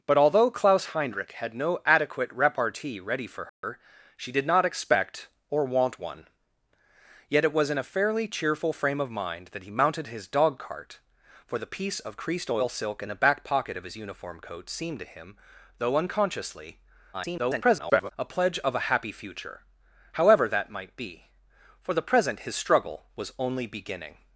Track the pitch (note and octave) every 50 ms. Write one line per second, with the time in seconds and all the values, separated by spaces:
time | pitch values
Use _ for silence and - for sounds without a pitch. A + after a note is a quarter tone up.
0 | _ - C#3+ C#3+ C#3+ D3+ D3 G#3+ A#3 B3+ - - - G3+ F#3+ F#3 - - - D#3+
1 | D3 B2+ G2+ G2 F#2+ - - - A#2 A2+ A2 A#2+ C#3+ E3 F3+ - _ - D#3 D#3
2 | D3+ - - - B2+ - - A#2+ C#3 D3+ - - A#2+ A2 - - - D3 A#2 F#2+
3 | F2+ G2+ A#2+ C3+ A#2+ F#2+ - - E2+ - _ _ - G#2+ A#2+ _ _ - - -
4 | - - _ - - B2+ B2 C#3 C3+ D3+ E3+ F#3 F3+ F3 - - - - - G2
5 | F#2+ - - - - - _ _ _ _ C#3+ D3+ C#3+ B2+ B2+ B2+ B2+ B2+ A#2 -
6 | F2+ E2 C#2+ D#2+ D#2+ _ _ _ _ _ _ _ _ _ _ _ _ _ _ _
7 | _ - - - _ _ C#3+ D3 D#3 D#3 D3 D#3 D3 C#3 D3 C#3 B2+ - - F#3+
8 | G3+ G#3+ A3 A3 A3+ G#3+ - - E3 D3+ D#3 - - D#3+ D3+ - - C#3 C#3+ C#3+
9 | C#3+ B2+ A2+ G#2 F#2+ F2 E2 E2+ F#2 - - G2+ F#2 G#2 G#2 A#2 C#3 D3+ D3+ D#3+
10 | D3 A2+ A#2 A2 F#2+ - - C#3+ D#3 D#3 C3 - - - - D2+ D2 _ - _
11 | _ _ _ _ _ - - - _ _ B2 A#2 G#2+ - - - F#3+ G3 F#3+ -
12 | - A2+ G#2 - - - E3+ F3 - - B2 A2 B2+ A#2+ - - A#2 G#2+ G#2 -
13 | G#2 G2+ G2+ - C3+ C#3 C#3+ - _ - C#3+ C3+ B2 - F2+ F2+ F2+ F2+ - A2
14 | G#2+ G2+ F#2 - - F2 E2+ E2 - - F2 E2+ F2+ - - - E3 E3+ D#3 A2
15 | E2+ - - F2 E2 F#2 G#2 _ - - - - - - _ _ A#2+ A#2+ C3+ D3+
16 | F3 F3 - G#3+ G#3 F#3 - A#2 F#2+ - - E2 D#2 E2 - _ _ _ _ -
17 | _ _ - F#2+ F2+ - F3 E3+ B2 B2+ C#3 - - B3 A3 - - F2+ - F#2+
18 | F#2+ G2+ _ - B2+ - - F3+ F3+ F#3 E3+ - - C3+ B2 A#2 - - C3 A#2
19 | - A2 F#2+ - - G2 F2 - - - - - _ _ _ _ _ _ _ _
20 | _ _ - - E3 G3+ A3 C#3 B2+ G#2+ G#2+ G2+ G2 - G#2 G2 F#2+ F#2+ _ -
21 | B2 F#2 E2+ - _ _ _ _ _ _ _ _ - - _ _ _ - F3 D#3
22 | - - - B3 F3 C#3 G#2+ - - B2 - - - - E3+ C#3 - E2 D2 -
23 | _ _ _ - G#2+ - - - C3 B2+ B2+ C3 B2 G2+ G2+ G#2+ F#2+ - G2 F2+
24 | D#2+ D2 D#2 _ _ _ _